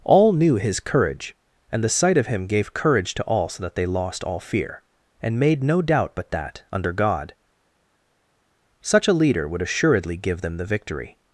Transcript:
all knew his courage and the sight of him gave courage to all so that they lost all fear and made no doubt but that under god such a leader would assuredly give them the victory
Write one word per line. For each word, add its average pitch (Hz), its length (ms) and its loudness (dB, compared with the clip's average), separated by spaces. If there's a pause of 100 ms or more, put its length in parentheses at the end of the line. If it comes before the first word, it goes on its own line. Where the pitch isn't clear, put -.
all 202 300 6
knew 156 220 4
his 98 240 -2
courage 82 560 -2 (360)
and 113 120 -2
the 113 120 0
sight 180 220 2
of 127 80 2
him 92 220 -4
gave 104 260 -2
courage 120 400 0
to - 120 -6
all 95 240 0
so - 120 -12
that 87 140 -8
they 90 100 0
lost 92 380 -4
all 87 160 -6
fear - 420 -6 (400)
and 113 180 -2
made 143 240 2
no 160 200 0
doubt 147 320 0
but - 160 -8
that 76 400 -8
under 90 220 -2
god 92 400 -2 (1500)
such - 280 2
a 185 100 4
leader 127 300 2
would 85 140 -4
assuredly 90 540 0
give 90 240 -4
them 85 160 -4
the 90 100 -6
victory 82 520 -6 (160)